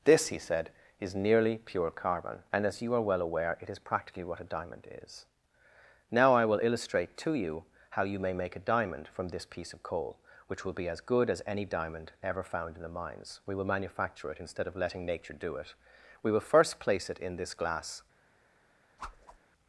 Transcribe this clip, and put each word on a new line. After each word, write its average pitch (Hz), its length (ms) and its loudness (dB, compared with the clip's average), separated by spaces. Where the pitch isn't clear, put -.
"This," - 260 8
he 82 100 -6
said, 82 320 -2
"is 92 140 -6
nearly 110 460 6
pure 85 320 -2
carbon, 87 500 -4
and 104 140 2
as 98 160 -2
you 120 140 0
are 120 60 2
well 98 200 2
aware 82 380 0
it - 100 -12
is 101 80 -8
practically - 460 -6
what 85 160 -8
a 87 100 -14
diamond 80 400 -8
is. - 380 -18
Now, 127 240 8
I 120 100 8
will 107 200 4
illustrate 113 540 0
to 160 180 0
you 82 300 -4
how 107 100 -2
you 98 160 -2
may 95 160 -2
make 90 220 -4
a 92 100 -12
diamond 95 420 0
from 92 220 -6
this 85 160 -8
piece - 280 -12
of - 100 -18
coal, 78 360 -6
which - 180 -8
will 92 80 -4
be 87 160 -4
as 85 120 -6
good 123 280 2
as 92 160 -2
any 101 200 -4
diamond 82 480 -6
ever 92 180 -2
found 85 360 -6
in 85 60 -12
the 82 60 -10
mines. 80 560 -10
We 101 80 -6
will 95 120 -2
manufacture 95 680 -4
it 78 80 -10
instead 90 260 -6
of 90 100 -10
letting 90 300 -4
nature 85 280 -6
do 76 220 -6
it. - 200 -12
"We 113 80 2
will 104 180 2
first 156 300 8
place 101 280 0
it 87 120 -6
in 90 180 -6
this 90 180 -6
glass 82 480 -4